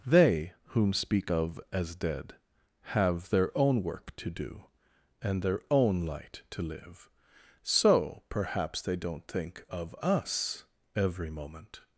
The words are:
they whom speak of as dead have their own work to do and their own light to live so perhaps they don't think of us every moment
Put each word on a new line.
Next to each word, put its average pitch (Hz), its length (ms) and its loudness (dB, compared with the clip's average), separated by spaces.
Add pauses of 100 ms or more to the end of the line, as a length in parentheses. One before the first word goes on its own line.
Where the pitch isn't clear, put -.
they 120 480 6 (120)
whom 101 280 2
speak - 380 0
of 82 300 0 (140)
as 85 220 -2
dead 78 400 -6 (460)
have 90 480 0
their 92 280 2
own 139 260 4
work - 340 -8
to - 140 -6
do 69 340 -8 (560)
and 98 220 -2
their 95 260 0
own 107 360 4
light 73 460 -10
to - 120 -6
live 82 460 -10 (540)
so - 680 2
perhaps 92 520 -4
they 92 140 -2
don't 85 320 -8
think 85 420 -8
of 85 260 -8
us - 720 -4 (300)
every 90 340 -2
moment 78 520 -12 (160)